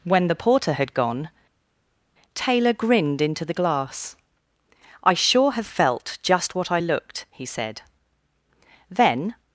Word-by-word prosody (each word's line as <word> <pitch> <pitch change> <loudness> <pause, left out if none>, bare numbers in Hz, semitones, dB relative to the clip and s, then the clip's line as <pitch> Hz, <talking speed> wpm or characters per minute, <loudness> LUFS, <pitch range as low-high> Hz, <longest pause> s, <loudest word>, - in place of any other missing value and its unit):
When 180 0 +3
the 170 - +1
porter 240 - +2
had 140 -2 -3
gone, 130 +5 -2 1.1
Taylor 240 -2 +2
grinned 190 -12 +1
into 155 +2 -1
the 170 +1 -6
glass. 150 -7 -3 0.8
"I 185 - +5
sure 255 +10 +4
have 230 -3 -5
felt 125 -2 -1
just 185 0 +1
what 180 -1 -3
I 170 - +2
looked," 170 -1 -4
he 130 - -13
said. 110 -3 -7 1.1
Then 180 - +2
170 Hz, 130 wpm, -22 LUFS, 140-220 Hz, 1.1 s, I